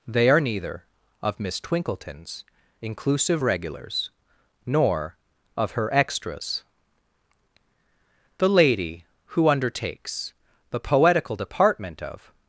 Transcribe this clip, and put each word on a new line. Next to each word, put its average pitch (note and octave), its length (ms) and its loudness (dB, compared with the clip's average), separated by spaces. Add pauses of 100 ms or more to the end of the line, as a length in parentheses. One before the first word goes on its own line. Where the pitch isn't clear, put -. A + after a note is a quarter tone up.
They A#2+ 220 4
are D3+ 120 6
neither F2+ 440 -4 (360)
of - 180 -2
Miss G2 200 -4
Twinkleton's F#2 840 -6 (380)
inclusive C#3 640 0
regulars, F2 680 -4 (560)
nor G#2 520 0 (400)
of A2 140 0
her A2 220 -2
extras. - 720 -2 (1700)
The F#3+ 120 2
lady G#2+ 560 2 (200)
who D#3+ 240 2
undertakes - 840 -4 (380)
the A#2+ 80 -4
poetical D3+ 560 2
department G2+ 680 0
of - 300 -12 (160)